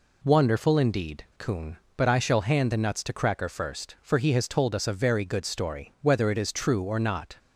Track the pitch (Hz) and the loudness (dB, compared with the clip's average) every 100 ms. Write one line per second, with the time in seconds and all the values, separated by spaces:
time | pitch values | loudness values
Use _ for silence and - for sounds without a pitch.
0 | _ _ 135 156 131 110 160 156 127 101 | _ _ 4 6 6 4 2 4 2 0
1 | 80 73 - _ - 90 80 82 _ - | -6 -10 -16 _ -6 -6 -6 -12 _ 0
2 | 123 123 - 117 98 147 127 110 110 - | 2 2 2 0 2 0 2 0 -2 -4
3 | - - 117 98 87 - 85 - - - | -8 -2 -2 -2 -6 -6 -8 -8 -14 -18
4 | - 143 147 127 - - 127 104 - 95 | -2 0 2 0 0 0 0 0 -4 -2
5 | 127 110 95 101 - - 87 71 69 _ | 0 0 -2 -4 -4 -4 -4 -6 -14 _
6 | 143 131 107 104 101 - - 113 92 110 | 0 2 2 0 -2 -2 0 0 0 -2
7 | 113 92 - - _ | -2 -2 -8 -20 _